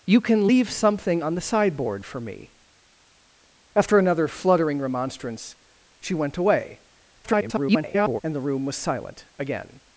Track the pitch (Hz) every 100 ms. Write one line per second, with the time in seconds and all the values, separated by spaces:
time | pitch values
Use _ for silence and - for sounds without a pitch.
0 | - 226 233 220 202 254 240 - 214 208
1 | - 170 156 175 - 220 208 143 120 101
2 | - 131 113 98 98 _ _ _ _ _
3 | _ _ _ _ _ _ _ 208 202 208
4 | 185 165 151 - 185 180 156 143 135 127
5 | 131 - 127 113 - - _ _ _ _
6 | - 170 147 180 185 151 - - _ _
7 | _ _ - 208 208 - 139 156 156 196
8 | 208 113 160 147 139 135 135 - - 127
9 | 50 - - - 139 107 - - _